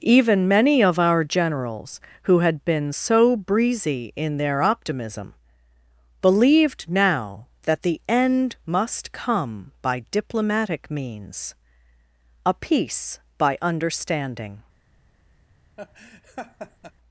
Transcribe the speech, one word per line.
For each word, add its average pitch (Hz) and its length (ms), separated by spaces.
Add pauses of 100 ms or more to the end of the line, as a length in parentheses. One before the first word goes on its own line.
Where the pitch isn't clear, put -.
Even 226 460
many 233 360
of 180 140
our 170 260
generals 147 760 (240)
who 180 160
had 165 260
been 151 260
so 233 460
breezy 202 800
in 151 220
their 143 260
optimism 120 720 (880)
believed 254 680
now 135 600 (140)
that 156 200
the 170 240
end 254 480 (100)
must 185 460
come 123 600 (100)
by 127 300
diplomatic 214 760
means 120 640 (920)
a 180 80
"peace - 680 (180)
by 143 240
understanding." 143 1000 (2500)